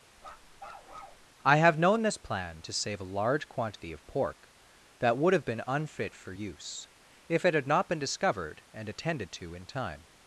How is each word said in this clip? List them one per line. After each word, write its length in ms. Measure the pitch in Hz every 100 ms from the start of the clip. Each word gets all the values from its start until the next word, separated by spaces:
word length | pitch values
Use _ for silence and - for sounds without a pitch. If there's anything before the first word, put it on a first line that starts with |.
| _ - - - - - - 1077 - - - - - _
I 120 | 135 147
have 220 | 170 156
known 240 | 175 226
this 160 | 220 -
plan 420 | - 101 87 80
to 100 | -
save 280 | - 110 101
a 40 |
large 440 | 92 98 110 147 -
quantity 440 | - 113 - 85
of 140 | 78 -
pork, 460 | 139 98 - - - - - - -
that 180 | 120 120
would 160 | 170
have 140 | 185 131
been 160 | 113 -
unfit 480 | 139 156 - 104
for 200 | - -
use, 560 | 95 104 78 - - - - - - -
if 180 | 165 180
it 80 |
had 140 | 156 131
not 200 | 160 -
been 120 | 165
discovered 640 | 139 - 196 98 78 - -
and 160 | 110 107
attended 420 | - - 151 92
to 200 | - 87
in 140 | 87 90
time. 400 | 139 107 76 - -